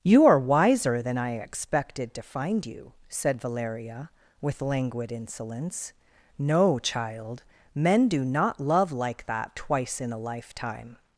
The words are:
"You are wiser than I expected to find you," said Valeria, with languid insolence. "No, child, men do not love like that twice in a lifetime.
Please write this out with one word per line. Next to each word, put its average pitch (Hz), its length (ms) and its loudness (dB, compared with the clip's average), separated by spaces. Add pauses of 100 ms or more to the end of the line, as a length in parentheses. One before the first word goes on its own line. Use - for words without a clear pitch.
"You 240 220 10
are 185 140 10
wiser 139 640 2
than 123 160 -2
I 123 160 -4
expected 123 800 -6
to 117 80 -12
find 175 420 -4
you," - 280 -14 (140)
said 135 320 -2
Valeria, 117 680 -6 (320)
with 147 200 -4
languid 127 500 -2
insolence. 117 800 -8 (460)
"No, 151 420 2
child, 113 640 -6 (320)
men 190 320 4
do 156 160 2
not 147 380 0
love 160 320 2
like 123 320 -4
that 110 320 -6
twice 131 420 -4
in 120 140 -6
a 113 40 -8
lifetime. 117 840 -10 (180)